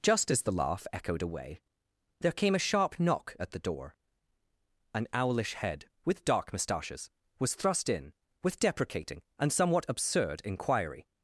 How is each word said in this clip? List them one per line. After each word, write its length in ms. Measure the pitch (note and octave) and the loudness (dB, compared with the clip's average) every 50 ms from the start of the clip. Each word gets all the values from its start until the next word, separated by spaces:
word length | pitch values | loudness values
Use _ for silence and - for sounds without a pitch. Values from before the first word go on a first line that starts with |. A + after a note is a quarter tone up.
| - | 4
Just 280 | G#3 A3+ G#3+ - - | 4 4 4 4 2
as 100 | C3+ - | 2 2
the 100 | - G#2+ | 2 0
laugh 360 | F#2+ F2 C2+ C#2+ F2 - - - | 2 2 2 0 0 -2 -6 -8
echoed 300 | - - - - E2+ D#2 | -10 -6 -4 -2 -2 -2
away, 380 | F2+ E2+ E2 D2 C2 C2+ D#2 - _ _ _ _ _ _ _ _ _ _ _ _ | -2 -4 -4 -8 -10 -10 -14 -16 _ _ _ _ _ _ _ _ _ _ _ _
there 100 | - F3 | -2 -2
came 240 | E3 - G#3 G3+ G3 | 0 2 2 2 2
a 40 | F3+ | 2
sharp 400 | - - - G3+ F#3+ - - - | 2 2 2 2 2 0 0 2
knock 360 | F3 E3+ D3+ - - - - - | 2 2 2 2 -2 -10 -8 -8
at 120 | F2+ - | -8 -6
the 80 | - F2+ | -6 -6
door. 360 | - F#2+ E2 C2+ C2 C#2+ - _ _ _ _ _ _ _ _ _ _ _ _ _ _ _ _ _ _ _ - | -4 -4 -4 -4 -8 -12 -16 _ _ _ _ _ _ _ _ _ _ _ _ _ _ _ _ _ _ _ -4
An 120 | A2 A#2+ - - | -4 -4 -2 0
owlish 400 | A#2+ B2+ B2+ B2 A#2 G#2 - - | 0 2 2 2 2 0 -2 -4
head, 320 | - - F#2+ D2+ D2+ - _ _ _ _ | -4 -4 -4 -4 -4 -10 _ _ _ _
with 200 | E3+ F#3 - _ | -2 -2 0 _
dark 260 | - B2 G2 - - | 2 2 2 0 -4
moustaches, 580 | - F#2 - - G2+ D#2+ - - - C#2 - - _ _ _ _ _ _ | -6 -4 -2 -2 -2 -2 -2 -8 -12 -12 -14 -16 _ _ _ _ _ _
was 140 | C3 - - | -2 -2 -2
thrust 340 | - - G3 F3+ - - | 0 0 0 2 2 0
in, 260 | - A2 D2+ C2+ D2 _ _ _ _ _ _ - | 0 -2 -2 -4 -12 _ _ _ _ _ _ -4
with 160 | F#3 - - | -4 0 2
deprecating 640 | - G3 - - C3+ - - F2 - - - - _ _ _ | 2 2 4 2 -2 -2 -2 -6 -6 -6 -12 -12 _ _ _
and 160 | - C#3+ D3 - | 0 0 2 4
somewhat 320 | - F#3 F3 E3+ F3 - | 4 4 4 4 2 0
absurd 520 | - A#2+ - - - - F#3 A2+ D#2 D2 - - | -2 -4 -4 -4 0 2 0 0 0 -2 -6 -4
inquiry. 600 | G#2 F#2+ - - - C3 A2 F2+ D2+ C2+ - - _ _ _ | -6 -6 -4 0 2 2 2 2 -2 -6 -12 -16 _ _ _